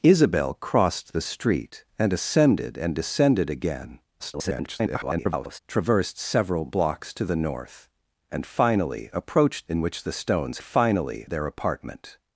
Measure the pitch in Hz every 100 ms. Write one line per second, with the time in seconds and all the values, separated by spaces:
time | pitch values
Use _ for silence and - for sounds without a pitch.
0 | 151 180 - 82 67 - - 123 90 -
1 | - - - - 120 80 55 - _ -
2 | 110 90 - 160 147 92 60 - 85 78
3 | - - 143 107 76 69 85 67 60 62
4 | _ _ - 71 90 65 71 - 110 64
5 | 65 85 98 76 - - - 117 92 107
6 | 90 - - 127 95 87 71 98 78 78
7 | - - 92 82 80 64 64 - _ _
8 | _ _ _ 73 - - 120 107 78 57
9 | 55 90 - 160 147 - - 85 82 -
10 | 85 - - 90 67 - - 139 117 98
11 | 69 55 55 78 73 - 90 71 58 -
12 | - - _